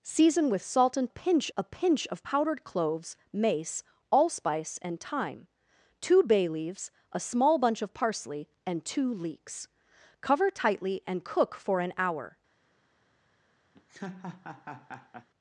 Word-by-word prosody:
Season 320 -1 +5
with 190 -3 -1
salt 255 +6 +3
and 250 -3 -1
pinch, 320 +3 +1
a 195 - -2
pinch 335 - +1
of 180 - -10
powdered 295 +1 0
cloves, 160 -2 -3 0.2
mace, 200 -7 -1 0.3
allspice, 160 - +2
and 170 -2 -7
thyme, 290 -2 -5 0.5
two 370 +2 +6
bay 205 - +4
leaves, 160 +3 -7 0.2
a - - -4
small 280 +6 +3
bunch 230 -4 +2
of 210 -2 -6
parsley, 170 - -4 0.2
and 170 -4 -4
two 265 -4 -1
leeks. 170 -7 -9 0.5
Cover 285 +9 +3
tightly 195 - -1
and 180 -1 -5
cook - - +1
for 190 -3 -1
an 180 +1 -3
hour. 175 -8 -2
210 Hz, 125 wpm, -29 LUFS, 175-280 Hz, 0.5 s, two